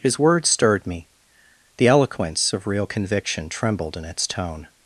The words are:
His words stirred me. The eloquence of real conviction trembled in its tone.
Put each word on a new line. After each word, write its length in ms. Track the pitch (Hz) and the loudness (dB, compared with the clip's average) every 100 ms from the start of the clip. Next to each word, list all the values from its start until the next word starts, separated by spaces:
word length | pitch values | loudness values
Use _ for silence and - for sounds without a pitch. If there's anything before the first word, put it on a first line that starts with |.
His 160 | 135 - | 0 4
words 320 | 151 170 - | 4 4 0
stirred 380 | - 117 101 - | 2 4 2 -2
me. 220 | 85 - _ _ _ _ _ _ - | -10 -12 _ _ _ _ _ _ 2
The 100 | 120 | 6
eloquence 640 | 143 135 - 85 80 - | 6 2 -2 -6 -2 -2
of 120 | 107 | -2
real 220 | 104 101 101 | -4 -2 -2
conviction 640 | 110 95 104 - - 82 | -4 -2 -2 -2 -8 -8
trembled 460 | - 113 101 80 | -4 -2 -2 -4
in 80 | 85 | -8
its 220 | 80 85 | -10 -8
tone. 420 | - - 87 78 78 _ | -6 -4 -6 -8 -14 _